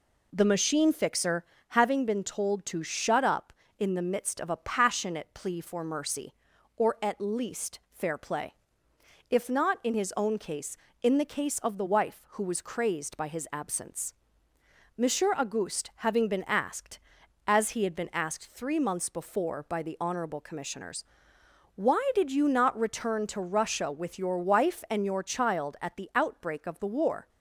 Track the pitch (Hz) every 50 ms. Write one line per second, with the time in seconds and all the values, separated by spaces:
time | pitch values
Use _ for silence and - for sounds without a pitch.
0 | _ _ _ _ _ _ - 180 202 208 202 196 - - 285 302 311 311 302 -
1 | 202 165 - - - 180 170 170 _ _ _ _ _ _ - 233 240 240 277 277
2 | 262 220 208 202 185 - - - 202 202 202 196 - - - 170 160 - - -
3 | - - 220 254 269 214 160 - _ _ _ _ _ _ _ _ 208 196 185 180
4 | 175 180 190 - - - - - - 165 165 - _ - - 254 240 240 - -
5 | - 185 170 151 - _ _ - - 196 180 170 160 - - 170 160 160 156 151
6 | 143 - - 143 - - _ _ _ _ _ _ _ _ _ - 226 220 - -
7 | 214 208 185 - 202 202 214 240 254 196 - - - - - - _ _ _ -
8 | - 170 151 - - - 175 147 147 - _ _ _ _ _ _ _ _ _ _
9 | _ _ _ _ _ _ 247 233 - - 254 269 311 370 381 - - 233 226 220
10 | 196 190 - - 208 214 220 208 - - 160 147 151 - - _ _ _ _ _
11 | - 240 269 285 294 - - 285 285 294 - - - 233 202 190 202 175 196 214
12 | 185 - - - - _ - - 202 180 175 - _ - - - 240 220 180 147
13 | 147 - - - 156 151 160 165 143 - - 147 147 - - - - - _ -
14 | - - _ _ _ _ _ _ _ _ _ _ _ _ _ _ _ _ _ -
15 | 233 254 - - 370 403 392 - 254 196 202 226 190 - - - - - _ -
16 | - 226 208 233 226 202 196 190 - - 208 190 127 90 - - _ - - -
17 | _ _ _ _ - _ _ _ _ - 208 220 214 - - 240 202 185 160 185
18 | 175 - - 170 160 156 - - - - - - 240 269 311 330 277 202 180 175
19 | - - _ 170 - - - 208 175 165 - 143 151 _ 170 165 156 160 147 -
20 | 170 170 180 175 165 156 156 147 _ - 165 151 - - - 127 101 85 - -
21 | - _ _ _ _ _ _ _ _ _ _ _ _ _ _ - 190 247 294 415
22 | 539 554 523 415 349 269 269 285 294 294 262 247 247 262 - 220 226 220 - -
23 | - 226 220 220 214 208 - 208 185 175 185 214 220 - - - 185 147 147 147
24 | 175 175 - - 190 180 180 180 175 190 202 208 269 359 - - - - 226 208
25 | 202 196 190 190 190 - - - 247 233 190 165 143 147 143 - - 175 _ -
26 | 190 - - 240 311 262 - _ - 170 156 147 - 175 170 - 202 202 214 277
27 | 330 254 - - - _ _ _